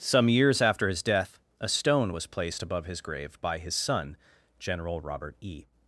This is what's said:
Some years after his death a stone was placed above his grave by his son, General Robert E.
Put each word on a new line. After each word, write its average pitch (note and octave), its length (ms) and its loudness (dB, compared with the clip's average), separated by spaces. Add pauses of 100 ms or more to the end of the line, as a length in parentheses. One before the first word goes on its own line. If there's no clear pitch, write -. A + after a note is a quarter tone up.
Some A#2+ 260 6
years B2+ 340 6
after G#2+ 240 2
his F#2 160 -2
death G2 360 0 (200)
a A2 100 -4
stone B2+ 460 2
was E2 120 -6
placed - 380 -6
above F2 220 -4
his F2 160 -8
grave D2 400 -10
by E2+ 180 -4
his E2 160 -8
son, E2 420 -4 (400)
General E2+ 440 -6
Robert D2 400 -10
E. F2+ 240 -12 (240)